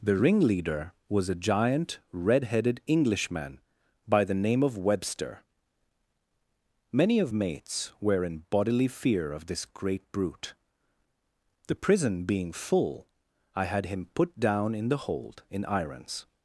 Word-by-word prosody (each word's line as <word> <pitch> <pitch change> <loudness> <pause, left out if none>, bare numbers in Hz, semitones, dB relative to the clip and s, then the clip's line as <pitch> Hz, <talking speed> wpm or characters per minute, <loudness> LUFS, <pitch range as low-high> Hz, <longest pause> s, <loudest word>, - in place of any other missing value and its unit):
The 100 -2 +3
ringleader 95 - +3 0.2
was 100 -2 +1
a 95 - 0
giant, 115 - +1
red 95 +9 +3
headed 120 +1 0
Englishman 90 - +1 0.5
by 105 -1 +6
the 100 0 -2
name 110 +7 +2
of 135 -7 +2
Webster. 100 0 -1 1.5
Many 225 +8 +5
of 170 - +1
mates 95 -9 -3
were 100 -3 +2
in 80 -3 -6
bodily 115 +5 +3
fear 90 - 0
of 75 +2 -10
this 85 -2 -4
great 95 0 -6
brute. 95 -4 -4 1.2
The - - -1
prison 125 - +2
being 90 -4 -1
full, - - 0 0.5
I 95 - 0
had 100 -1 -2
him 90 -1 -7
put 170 +1 0
down 105 +1 +1
in 110 +2 -3
the 145 - +2
hold - - -7
in 100 +1 -5
irons. 75 -12 -4
100 Hz, 140 wpm, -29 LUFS, 90-120 Hz, 1.5 s, by